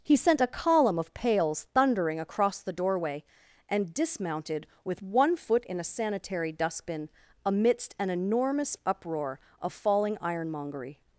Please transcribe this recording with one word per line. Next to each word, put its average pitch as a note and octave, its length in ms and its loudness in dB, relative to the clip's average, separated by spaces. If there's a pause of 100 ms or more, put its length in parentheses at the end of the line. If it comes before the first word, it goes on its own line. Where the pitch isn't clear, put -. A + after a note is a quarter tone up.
He D4+ 120 6
sent D#4 260 4
a B3 60 4
column C#4 500 4
of E3 160 -6
pails F#3+ 600 0
thundering G3 460 2
across G3 420 0
the F#3 120 -8
doorway E3+ 500 -2 (460)
and G3 240 -2
dismounted D#3+ 720 -4 (160)
with F3+ 180 -6
one B3+ 340 2
foot A#3+ 300 0
in F3+ 140 -6
a E3 40 -6
sanitary F#3+ 680 -4
dustbin D#3+ 580 -4 (360)
amidst G#3+ 520 2
an F#3+ 120 -2
enormous B3 760 -2
uproar D#3 540 -4 (220)
of F3+ 120 -6
falling G#3 460 0
ironmongery. D3+ 800 -6 (180)